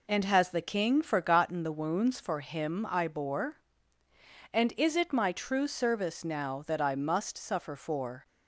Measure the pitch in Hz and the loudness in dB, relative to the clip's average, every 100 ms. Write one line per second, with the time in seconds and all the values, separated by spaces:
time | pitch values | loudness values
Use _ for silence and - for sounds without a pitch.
0 | - 208 196 196 180 170 165 202 220 277 | 0 0 6 4 6 0 -2 0 2 2
1 | - 196 170 170 - 180 160 156 156 170 | 2 0 4 4 4 -2 -4 -2 -2 2
2 | 247 247 - 151 135 160 151 180 220 180 | 0 0 -4 -4 -4 -4 -2 -2 -2 -2
3 | 165 151 139 143 269 - _ _ _ _ | -2 -4 -2 -2 -4 -8 _ _ _ _
4 | _ _ - - - 220 233 - 311 311 | _ _ -20 -20 -4 0 0 2 2 2
5 | 339 254 196 180 - 262 285 - 240 226 | 0 2 0 -2 -2 -2 -2 0 0 0
6 | 180 - 165 151 139 135 147 156 143 139 | -2 -4 -4 -2 -4 -6 -4 0 0 0
7 | 147 180 - - - 180 - 143 - 147 | 0 0 -2 -12 -6 -6 -4 -10 -4 -4
8 | 127 127 _ _ | -4 -8 _ _